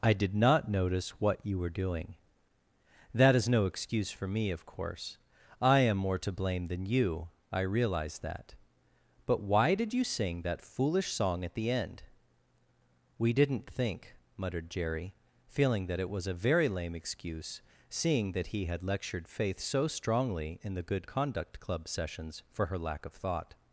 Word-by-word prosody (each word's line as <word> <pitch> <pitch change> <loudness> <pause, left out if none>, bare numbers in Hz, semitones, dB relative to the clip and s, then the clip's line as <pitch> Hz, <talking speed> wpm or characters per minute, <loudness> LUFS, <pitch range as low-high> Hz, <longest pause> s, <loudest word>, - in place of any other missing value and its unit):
"I 110 -2 +8
did 100 -1 0
not 120 +3 +6
notice 90 -2 0
what 105 -1 +2
you 100 -2 -1
were 90 -1 -2
doing. 90 -1 -4 1.0
That 130 +2 +9
is 120 -2 +4
no 115 -5 +5
excuse 105 +2 -2
for 95 - -6
me, 105 +2 0
of 85 -3 -5
course. - - -7 0.4
I 135 +2 +8
am 110 -5 +5
more 95 -1 0
to 100 - -3
blame 90 -2 -2
than 90 +1 -4
you, 90 -9 +1 0.2
I 95 - 0
realize 95 -6 0
that. - - -9 0.7
But - - +3
why 105 - +5
did 230 +2 -2
you 255 +1 +3
sing 90 - -1
that 85 0 -4
foolish 160 +9 +1
song 90 -1 0
at 85 - -8
the 115 +1 -2
end?" 125 -7 -2 1.2
"We 115 +1 +4
didn't 140 -1 +3
think," 120 -9 -4 0.2
muttered 90 -3 -5
Jerry, 85 +1 -4 0.3
feeling 125 -9 +2
that 90 0 -3
it 95 -1 -2
was 100 -2 -4
a 95 - -2
very 140 - +4
lame 85 -6 -4
excuse, 80 0 -7 0.3
seeing 135 - +1
that 90 -2 -3
he 105 -3 -3
had 85 0 -4
lectured 95 -3 -4
Faith 100 -3 -2
so 140 +2 +1
strongly 110 - -1
in 100 - -5
the 90 -1 -4
Good 95 0 -4
Conduct 135 -1 -3
Club 85 -3 -6
sessions 80 -1 -6
for - - 0
her 95 -1 -4
lack 80 -3 -6
of - - -9
thought. - - -5
95 Hz, 175 wpm, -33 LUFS, 90-120 Hz, 1.2 s, That